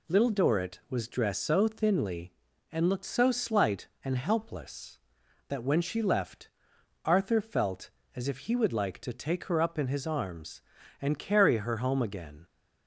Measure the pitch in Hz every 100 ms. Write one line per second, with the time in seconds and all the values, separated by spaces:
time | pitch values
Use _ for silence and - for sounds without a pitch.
0 | - 185 240 202 160 104 92 - _ 127
1 | 110 - 107 95 - 165 214 220 214 190
2 | 101 87 87 _ _ _ _ 160 175 190
3 | - - 254 247 - 220 135 101 - _
4 | 135 127 139 220 - 90 69 - - -
5 | _ _ _ _ _ 135 123 160 165 226
6 | 214 110 90 - - _ _ _ _ _
7 | - 185 190 226 - 139 101 92 - _
8 | _ - 127 131 - 240 214 113 98 -
9 | - - 151 180 - 165 165 156 131 139
10 | 147 151 95 82 80 - _ _ - _
11 | 143 147 - 208 185 113 104 113 127 135
12 | 113 95 78 73 87 _ _ _